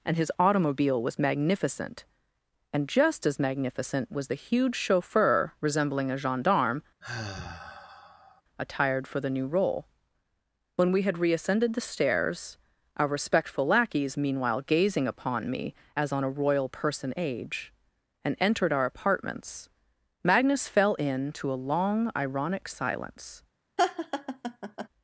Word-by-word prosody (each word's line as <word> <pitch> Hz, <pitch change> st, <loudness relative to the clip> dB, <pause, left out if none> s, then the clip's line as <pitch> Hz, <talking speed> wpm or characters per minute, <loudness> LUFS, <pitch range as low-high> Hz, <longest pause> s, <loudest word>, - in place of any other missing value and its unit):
And 160 Hz, 0 st, 0 dB
his 160 Hz, -1 st, +1 dB
automobile 145 Hz, -, +4 dB
was 120 Hz, -, -4 dB
magnificent 150 Hz, +2 st, 0 dB, 0.7 s
and 145 Hz, -1 st, 0 dB
just 295 Hz, -, +3 dB
as 145 Hz, -2 st, +1 dB
magnificent 135 Hz, -1 st, -2 dB
was 140 Hz, -1 st, -5 dB
the -, -, -1 dB
huge 245 Hz, -, 0 dB
chauffeur, 200 Hz, 0 st, +3 dB
resembling 145 Hz, -3 st, 0 dB
a 130 Hz, -, -1 dB
gendarme, 130 Hz, 0 st, +1 dB, 1.8 s
attired 130 Hz, -1 st, -1 dB
for 140 Hz, -, -4 dB
the 140 Hz, -, -3 dB
new 130 Hz, 0 st, -2 dB
role. 185 Hz, +8 st, 0 dB, 0.9 s
When 180 Hz, 0 st, +4 dB
we 195 Hz, +1 st, +3 dB
had 195 Hz, -3 st, 0 dB
reascended 190 Hz, +7 st, +2 dB
the 245 Hz, -, -3 dB
stairs -, -, 0 dB, 0.4 s
(our 150 Hz, -, +3 dB
respectful 145 Hz, 0 st, +1 dB
lackeys 145 Hz, -, +3 dB
meanwhile 135 Hz, -4 st, 0 dB
gazing 160 Hz, 0 st, +2 dB
upon 125 Hz, -3 st, -3 dB
me 130 Hz, -, -5 dB, 0.2 s
as 145 Hz, -1 st, 0 dB
on 140 Hz, 0 st, 0 dB
a 135 Hz, -, -1 dB
royal 140 Hz, -1 st, +1 dB
person 140 Hz, -2 st, -3 dB
age) 145 Hz, -10 st, -5 dB, 0.5 s
and -, -, -2 dB
entered 185 Hz, -5 st, +3 dB
our 135 Hz, -2 st, +2 dB
apartments, 195 Hz, +9 st, -3 dB, 0.5 s
Magnus 270 Hz, +2 st, +4 dB
fell 205 Hz, 0 st, +4 dB
in 140 Hz, 0 st, -2 dB
to 140 Hz, -3 st, -5 dB
a 130 Hz, -, -3 dB
long, 195 Hz, -, 0 dB
ironic 140 Hz, +7 st, -3 dB
silence. -, -, -6 dB
145 Hz, 125 wpm, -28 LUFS, 135-190 Hz, 1.8 s, automobile